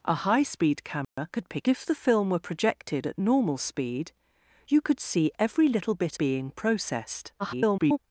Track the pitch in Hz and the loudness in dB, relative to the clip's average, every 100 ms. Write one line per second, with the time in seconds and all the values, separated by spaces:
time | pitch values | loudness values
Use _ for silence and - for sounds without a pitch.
0 | - 160 190 240 294 - 160 147 - 151 | 0 0 2 2 2 0 0 0 -4 -8
1 | 135 - 151 - - 147 - 262 - 311 | -6 -8 -6 -8 -6 -2 0 0 0 0
2 | - 220 196 175 - 160 - - - 143 | 2 2 2 -2 -2 0 0 0 -4 -4
3 | 143 - 196 269 202 139 - - 123 123 | -4 -2 2 2 2 -2 -6 -4 -4 -4
4 | 165 _ _ _ _ _ - 294 - 277 | -8 _ _ _ _ _ 0 0 2 -2
5 | - 180 156 - 220 - 302 220 - 202 | 0 0 0 0 -2 2 2 2 -2 -2
6 | 170 - 143 131 131 - 220 220 - 123 | -2 0 -2 0 -4 -4 -2 -2 -2 -6
7 | 113 - - _ 196 123 220 196 151 285 | -6 -14 -16 _ -8 -2 0 2 2 0
8 | _ | _